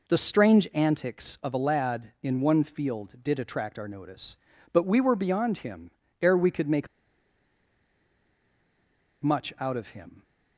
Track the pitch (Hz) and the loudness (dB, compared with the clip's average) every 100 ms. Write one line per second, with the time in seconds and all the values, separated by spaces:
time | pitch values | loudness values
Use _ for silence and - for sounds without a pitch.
0 | _ 165 - 208 208 220 175 151 156 151 | _ 0 2 4 8 6 4 0 0 0
1 | 127 - - - 139 131 139 151 127 117 | -6 -10 -12 -8 -6 -2 0 0 -2 -4
2 | 117 _ 139 127 143 156 147 - 143 110 | -10 _ -4 0 2 2 0 -4 -6 -6
3 | 101 120 143 143 123 139 107 113 104 101 | -10 -8 -4 -4 -4 -6 -8 -8 -12 -12
4 | 87 95 - - _ _ _ 170 185 226 | -16 -16 -16 -18 _ _ _ 0 2 2
5 | 262 226 185 190 240 196 123 90 85 _ | 2 0 0 -2 -2 -4 -8 -12 -18 _
6 | _ _ 175 185 180 - 147 151 - _ | _ _ 2 4 2 0 -2 -2 -4 _
7 | _ _ _ _ _ _ _ _ _ _ | _ _ _ _ _ _ _ _ _ _
8 | _ _ _ _ _ _ _ _ _ _ | _ _ _ _ _ _ _ _ _ _
9 | _ _ 147 143 - - 131 123 101 - | _ _ -2 -2 -4 -8 -6 -6 -8 -18
10 | 80 95 _ _ _ | -20 -20 _ _ _